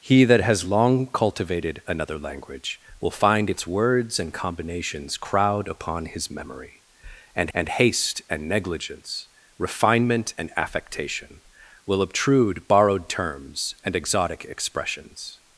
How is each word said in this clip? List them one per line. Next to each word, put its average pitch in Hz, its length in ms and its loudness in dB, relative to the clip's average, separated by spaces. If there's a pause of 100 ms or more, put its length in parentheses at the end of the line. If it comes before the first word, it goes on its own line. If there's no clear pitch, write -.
He 131 200 8
that 120 180 8
has 95 240 2
long 120 400 4
cultivated 87 800 -2
another 78 320 -4
language, 69 640 -10 (180)
will - 120 -2
find 104 400 2
its - 160 -6
words 113 520 0
and 82 140 -6
combinations 85 840 -8
crowd 101 520 0
upon 82 400 -6
his 82 200 -8
memory; 69 580 -14 (500)
and 90 180 -2
and 82 160 -2
haste - 600 2
and 78 200 -4
negligence, 87 800 -6 (280)
refinement 117 800 2
and 80 200 -8
affectation, - 840 -6 (480)
will 98 160 2
obtrude 113 640 2
borrowed 101 420 6
terms 71 640 -6 (100)
and 92 100 -2
exotic 82 480 0
expressions. - 960 -8 (180)